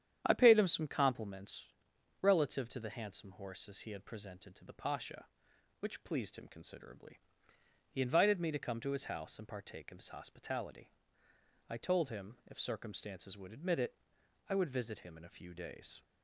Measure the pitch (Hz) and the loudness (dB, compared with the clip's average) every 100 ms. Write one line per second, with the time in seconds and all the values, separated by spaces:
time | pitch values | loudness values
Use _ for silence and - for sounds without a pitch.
0 | _ _ - - 247 214 190 - 151 - | _ _ 2 10 10 10 8 2 0 4
1 | 139 120 104 95 95 - - _ _ _ | 4 4 -6 -6 -10 -12 -14 _ _ _
2 | _ _ 196 185 147 - 120 123 110 117 | _ _ 4 6 4 0 -4 -6 -6 -4
3 | 107 - 98 92 98 92 - 98 110 101 | -6 -6 -12 -10 -8 -6 -6 -6 -6 -6
4 | - 110 101 92 101 - 90 - 143 143 | -6 -8 -8 -10 -12 -14 -14 -6 -2 -2
5 | - - - _ _ _ _ _ 208 - | -4 -10 -14 _ _ _ _ _ -6 -6
6 | - 147 101 - 85 - - - - - | -2 -2 0 -6 -10 -12 -12 -12 -12 -14
7 | - - _ _ _ _ _ _ _ 135 | -14 -18 _ _ _ _ _ _ _ 0
8 | 127 160 208 196 165 147 - 117 135 139 | 4 6 6 4 2 0 -2 0 0 -2
9 | - 82 78 - 110 104 - 85 76 90 | -2 -4 -4 -6 -6 -8 -8 -10 -10 -8
10 | - 73 - - - 127 92 - - _ | -8 -8 -10 -14 -2 -2 -2 -8 -18 _
11 | _ _ _ _ _ _ _ 120 - 180 | _ _ _ _ _ _ _ -6 2 2
12 | 143 110 95 120 - - - 113 107 101 | 2 -2 -6 -14 -14 -6 -4 -4 -4 -6
13 | 104 95 - 95 95 113 175 156 120 _ | -6 -8 -8 -8 -8 -4 0 2 0 _
14 | _ _ _ _ - 196 165 127 113 107 | _ _ _ _ -2 0 2 0 -2 -6
15 | 90 80 85 - 90 85 82 - - - | -8 -12 -14 -10 -10 -6 -6 -6 -10 -12
16 | _ _ | _ _